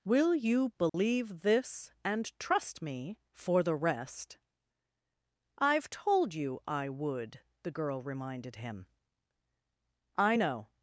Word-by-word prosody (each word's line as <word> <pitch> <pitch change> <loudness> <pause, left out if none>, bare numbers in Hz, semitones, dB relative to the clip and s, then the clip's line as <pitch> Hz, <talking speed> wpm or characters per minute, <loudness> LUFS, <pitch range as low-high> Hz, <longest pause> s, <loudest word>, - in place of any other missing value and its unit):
Will 280 - +5
you 255 -4 +2
believe 195 +3 +1
this 225 +5 +2
and 215 +3 -1
trust 375 - 0
me 145 - -7
for 180 0 +2
the 170 -2 +1
rest?" 150 -5 -3 1.2
"I've 290 +2 +3
told 385 - +2
you 140 -4 -4
I 140 -2 -2
would!" 135 -5 -5 0.2
the 175 - -5
girl 145 -5 -3
reminded 130 -2 -8
him. 110 -4 -10 1.3
"I 210 +4 +6
know. 125 - 0
170 Hz, 115 wpm, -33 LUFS, -, 1.3 s, I